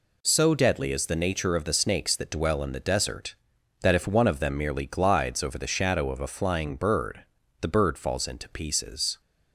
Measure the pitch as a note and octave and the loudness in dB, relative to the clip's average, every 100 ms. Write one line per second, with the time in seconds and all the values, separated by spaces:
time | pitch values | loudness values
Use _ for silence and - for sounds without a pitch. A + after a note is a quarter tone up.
0 | _ _ - - D#3+ D3+ B2 F2 C2+ C#2 | _ _ 0 4 4 6 4 2 -2 -2
1 | - E2 F2 F#2+ G2 E2+ D#2+ - - F2+ | -2 0 0 0 0 0 0 0 0 0
2 | - - - D#2 D#2 D2 C#2+ C2 D#2 G2+ | -2 -4 -4 -2 0 0 -2 -4 0 0
3 | - - - - _ _ _ _ G2 F2 | 0 -6 -12 -16 _ _ _ _ 2 4
4 | - G#2 A#2 C#2+ D2 C#2 D2 C#2 C2+ - | 4 4 4 2 -2 -2 -2 -4 -4 0
5 | F#2+ F2+ C2 B1 C#2+ A#1 C2 - F#2+ F2 | 2 4 0 -2 -6 -6 -6 -2 0 2
6 | C#2 C2 C#2 - F#2+ E2+ D2+ C2+ G2 G2 | 0 -2 -6 -2 -2 0 -2 -2 0 0
7 | A1 - _ _ _ _ E2 G#2+ F#2 C#2 | -2 -12 _ _ _ _ 0 2 2 0
8 | C#2 B1+ - B1 - - D#2 - - - | -4 -4 -6 -8 -12 -10 -4 -4 -6 -6
9 | - - _ _ _ | -6 -6 _ _ _